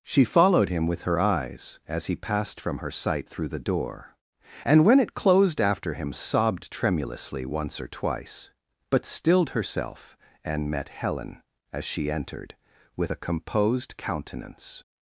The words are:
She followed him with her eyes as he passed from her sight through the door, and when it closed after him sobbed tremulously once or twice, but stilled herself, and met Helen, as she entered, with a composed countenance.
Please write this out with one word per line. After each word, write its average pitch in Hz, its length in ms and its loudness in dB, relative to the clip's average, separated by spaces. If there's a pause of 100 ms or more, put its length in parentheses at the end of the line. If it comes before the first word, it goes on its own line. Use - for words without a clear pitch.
She - 200 4
followed 170 460 4
him 82 180 0
with 85 160 -2
her 85 160 0
eyes 85 680 -2
as 80 180 -4
he 90 100 0
passed 104 440 -4
from 73 200 -4
her 76 120 -6
sight 78 380 -4
through 82 220 -4
the 73 100 -6
door, 64 560 -4 (500)
and 156 200 8
when 254 140 8
it 233 160 2
closed 185 460 4
after 101 320 0
him 73 200 -4
sobbed 110 580 0
tremulously 69 720 -2
once 73 340 -4
or 65 80 -6
twice, - 640 -6 (400)
but 131 140 4
stilled 175 460 2
herself, - 680 -4 (260)
and 76 280 -2
met 71 180 -4
Helen, 64 520 -6 (320)
as 73 120 -6
she 73 260 -2
entered, 71 440 -6 (400)
with 85 180 -2
a 80 60 -2
composed 107 800 -2
countenance. - 880 -8 (180)